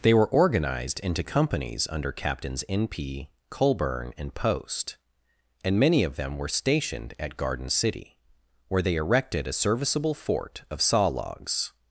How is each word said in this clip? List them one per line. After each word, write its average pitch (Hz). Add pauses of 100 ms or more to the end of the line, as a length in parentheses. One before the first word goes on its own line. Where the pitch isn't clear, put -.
They 113
were 110
organized 76
into 85
companies 73
under 71
Captains 67
N 101
P 90 (200)
Colburn 67
and 69
Post, - (680)
and 98
many 143
of 71
them 71
were 71
stationed 60
at 76
Garden 65
City, - (500)
where 95
they 87
erected 80
a -
serviceable 139
fort -
of 76
saw 104
logs. - (160)